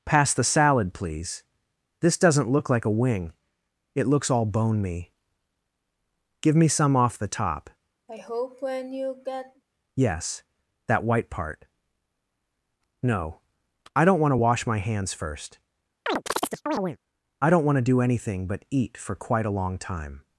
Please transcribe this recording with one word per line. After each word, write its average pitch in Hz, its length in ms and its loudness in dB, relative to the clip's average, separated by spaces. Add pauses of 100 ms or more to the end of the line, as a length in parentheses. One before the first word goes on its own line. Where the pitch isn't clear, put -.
Pass 147 280 4
the 131 100 0
salad, 135 500 4
please. 82 500 -8 (580)
This 165 160 2
doesn't 143 320 4
look 139 200 0
like 120 160 2
a 117 40 2
wing, 107 440 0 (600)
it 127 140 0
looks 139 240 2
all 117 140 2
bone; 110 360 0
me 87 300 -6 (1300)
give 151 140 4
me 165 120 6
some 143 280 2
off 123 220 2
the 104 100 -6
top, 80 420 -4 (2250)
yes, 95 460 -4 (440)
that 104 180 0
white 117 260 -2
part. - 340 -10 (1400)
No, 92 380 -2 (560)
I 143 80 4
don't 185 160 4
want 147 120 2
to 131 40 2
wash 117 320 2
my 110 120 -2
hands 98 340 -4
first. - 460 -12 (1800)
I 143 100 2
don't 170 140 4
want 143 120 2
to 131 60 2
do 123 200 2
anything 110 460 -2
but 98 220 -6
eat 135 280 -2
for - 180 -10
quite 110 300 -2
a 104 60 -2
long 92 260 -2
time." 73 460 -10 (140)